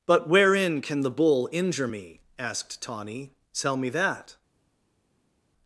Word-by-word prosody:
But 175 Hz, -1 st, +4 dB
wherein 190 Hz, -3 st, +5 dB
can 145 Hz, -1 st, -3 dB
the 135 Hz, -2 st, -1 dB
Bull 145 Hz, -2 st, +2 dB
injure 165 Hz, -6 st, -1 dB
me?' 100 Hz, -8 st, -12 dB, 0.2 s
asked -, -, -6 dB
Tawny; 115 Hz, +6 st, -10 dB, 0.2 s
tell 140 Hz, -2 st, -1 dB
me 130 Hz, -1 st, -3 dB
that -, -, -2 dB
140 Hz, 125 wpm, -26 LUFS, 125-170 Hz, 0.2 s, wherein